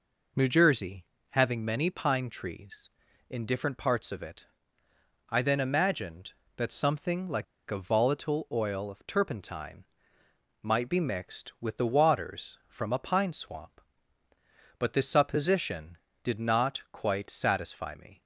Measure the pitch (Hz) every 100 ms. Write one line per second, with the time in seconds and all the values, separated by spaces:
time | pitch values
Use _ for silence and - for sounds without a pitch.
0 | _ _ _ - 131 156 170 135 90 95
1 | _ _ _ 135 127 117 110 117 170 -
2 | 147 131 123 - 92 87 98 - - _
3 | _ _ _ 120 110 123 143 131 135 120
4 | - 90 80 - - _ _ _ _ _
5 | _ _ _ 120 131 139 131 147 190 -
6 | 92 82 - _ _ - 117 - 143 147
7 | - 175 185 120 - _ - 101 90 110
8 | 123 147 - 151 - 117 104 98 104 98
9 | - 202 190 110 - 85 76 90 - _
10 | _ _ _ _ _ _ 110 117 123 180
11 | 147 95 - - - _ 113 - 120 135
12 | 160 120 85 - - - _ - 107 123
13 | - 185 196 - - 78 80 _ _ _
14 | _ _ _ _ _ _ - _ 120 135
15 | 135 151 139 151 147 185 - 85 80 87
16 | _ _ - 107 113 113 131 - - -
17 | 107 98 - - 120 95 85 - 78 76
18 | - 101